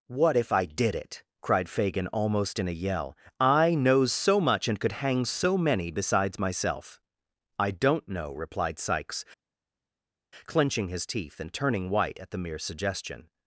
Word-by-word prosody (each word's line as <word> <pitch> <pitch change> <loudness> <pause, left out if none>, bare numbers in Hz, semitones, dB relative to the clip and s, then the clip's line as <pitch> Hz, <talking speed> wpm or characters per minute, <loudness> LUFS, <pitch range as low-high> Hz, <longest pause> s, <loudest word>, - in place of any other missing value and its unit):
"What 150 +5 +3
if 120 -2 +2
I 95 - +4
did 75 -2 0
it!" - - -9 0.2
cried - - +1
Fagin 95 -2 -1
almost 105 0 -1
in 95 - -1
a - - -2
yell. 95 +2 -4 0.2
"I, 155 +6 +6
knows 130 -2 +5
so 195 +9 +4
much, 170 - +2
and 110 -3 -1
could - - 0
hang 130 -3 0
so 180 - +1
many 135 - +1
besides 95 +1 0
myself!" 95 -3 -3 0.6
"I 100 0 +1
don't 135 - +1
know," 85 -8 -6
replied - - -4
Sikes, - - -2 1.2
clenching 140 - +1
his 90 0 -4
teeth 95 - -6
and 80 +2 -9
turning 100 -6 -1
white 100 -4 0
at - - -15
the - - -7
mere 85 -4 -6
suggestion. - - -5
105 Hz, 165 wpm, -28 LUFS, 90-135 Hz, 1.2 s, I